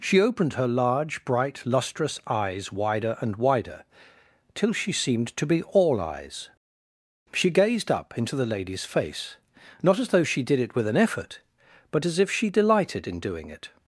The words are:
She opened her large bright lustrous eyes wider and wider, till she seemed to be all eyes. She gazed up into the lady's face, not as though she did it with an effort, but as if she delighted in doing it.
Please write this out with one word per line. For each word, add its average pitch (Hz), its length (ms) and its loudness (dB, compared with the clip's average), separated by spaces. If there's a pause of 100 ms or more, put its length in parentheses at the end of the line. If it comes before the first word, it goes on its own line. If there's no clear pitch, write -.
She - 180 4
opened 202 340 2
her 131 140 0
large 127 580 0
bright 131 400 -2
lustrous 131 600 -2
eyes 98 460 -4
wider 107 480 -2
and 110 160 -4
wider, 117 480 0 (720)
till 220 160 0
she - 220 -4
seemed 117 420 -2
to 151 100 -2
be 165 160 2
all 160 380 2
eyes. 71 500 -8 (840)
She - 160 2
gazed 202 420 2
up 92 260 -2
into 117 180 -2
the 131 100 0
lady's 95 400 -6
face, - 500 -4 (480)
not 190 160 4
as 247 80 -2
though 175 160 4
she - 180 -2
did 135 160 2
it 117 160 0
with 113 140 0
an 113 100 2
effort, - 440 0 (500)
but 151 140 0
as 170 120 -2
if 190 140 2
she 214 180 -2
delighted 208 560 2
in 87 140 -6
doing 82 300 -6
it. - 200 -16 (240)